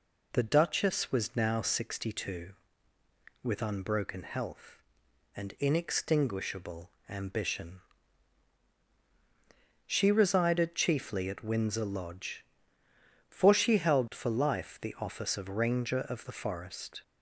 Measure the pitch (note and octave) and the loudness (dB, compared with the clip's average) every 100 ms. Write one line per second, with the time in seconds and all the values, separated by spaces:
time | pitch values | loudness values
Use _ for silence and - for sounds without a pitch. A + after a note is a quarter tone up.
0 | _ _ _ - A2+ D3 E3 - G3 - | _ _ _ -2 4 4 4 2 0 0
1 | - B2+ G#2+ A#2+ A2 A2+ - - A2+ - | -2 -2 0 0 2 2 0 -4 -4 -6
2 | A2+ - - F2 F2 F#2+ _ _ _ _ | -6 -4 -6 -8 -10 -16 _ _ _ _
3 | _ _ - _ B2 G#2 A2 G2+ F#2+ G#2+ | _ _ -20 _ -4 -2 -2 -2 0 -2
4 | G2 F#2+ - C3+ G#2 - - - _ _ | -2 -8 -6 -4 -6 -8 -20 -20 _ _
5 | _ _ _ - G2 - C#3+ D#3+ E3+ - | _ _ _ -8 -8 -2 0 0 0 -6
6 | - D3+ C3+ G2 - F#2+ F2+ E2+ F2+ _ | 2 2 2 -2 -6 -8 -8 -10 -12 _
7 | - G2+ G2 A2 F#2+ - E2+ F#2 _ _ | -10 -6 -2 -2 -2 -6 -10 -14 _ _
8 | _ _ _ _ _ _ _ _ _ _ | _ _ _ _ _ _ _ _ _ _
9 | _ _ _ _ _ - _ _ _ - | _ _ _ _ _ -20 _ _ _ 2
10 | G3 G#3 G3 F#3 E3+ E3+ E3 - - D3 | 4 6 4 4 4 2 0 0 2 2
11 | - F#2+ F#2 G2 G#2+ A2+ A2 G#2 G#2 G2 | 0 -4 -2 -4 0 2 2 0 -2 -4
12 | F2 F2+ - - _ _ _ _ _ _ | -6 -8 -10 -12 _ _ _ _ _ _
13 | _ _ _ - F#3+ G3+ - G#3+ D#3 C#3 | _ _ _ 6 6 8 4 4 6 4
14 | A#2+ - B2 A2+ D3 G#2 - - A2 - | 2 -2 -2 2 2 0 -6 -10 -10 -6
15 | F#2+ - G#2+ - F#2+ G2 A#2 B2 A#2+ C3 | -8 -6 -6 -4 -4 -2 0 0 0 -4
16 | - B2 - - A2 F2 F2+ - - - | -4 -8 -8 -6 -4 -4 -8 -12 -12 -16
17 | _ _ | _ _